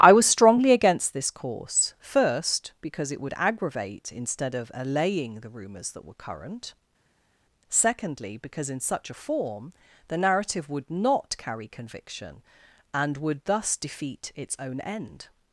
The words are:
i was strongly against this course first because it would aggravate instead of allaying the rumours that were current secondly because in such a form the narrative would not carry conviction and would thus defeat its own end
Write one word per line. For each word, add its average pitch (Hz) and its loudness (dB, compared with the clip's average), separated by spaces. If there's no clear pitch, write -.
i 185 12
was 226 10
strongly 247 8
against 208 4
this 135 -4
course - -4
first - 0
because 147 -6
it - -8
would 135 -6
aggravate 147 -4
instead 123 -4
of 120 -6
allaying 135 -2
the 113 -16
rumours 101 -10
that - -14
were 78 -16
current 151 -12
secondly 139 -2
because 139 -8
in 131 -6
such - -4
a - -12
form 147 -6
the 165 -4
narrative 190 0
would 143 -6
not 185 0
carry 113 -8
conviction - -14
and 143 -2
would 151 -4
thus 208 0
defeat - -10
its - -10
own 135 -8
end 175 -10